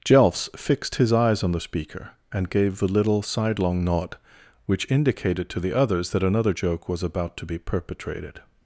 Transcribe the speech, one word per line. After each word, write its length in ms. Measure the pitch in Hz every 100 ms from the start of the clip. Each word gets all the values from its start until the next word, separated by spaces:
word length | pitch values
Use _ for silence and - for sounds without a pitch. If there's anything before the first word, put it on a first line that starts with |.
Jelfs 460 | - 135 101 - -
fixed 400 | - - 139 -
his 180 | - 117
eyes 300 | 113 117 104
on 80 | 90
the 100 | 85
speaker, 520 | - 85 78 - - _ _
and 180 | 101 90
gave 300 | 101 101 98
the 80 | 95
little 340 | 104 104 107
sidelong 640 | - - 110 104 90 90
nod 340 | 87 85 87 - _ - - _
which 240 | - 98 -
indicated 580 | 135 143 - 98 87 87
to 100 | 92
the 140 | 90
others 360 | 123 131 90 87
that 140 | 98
another 300 | 92 107 110
joke 360 | 87 90 85 -
was 140 | 87
about 340 | 90 90 85 -
to 80 |
be 140 | 82 85
perpetrated. 840 | - 95 - - - 80 - - - _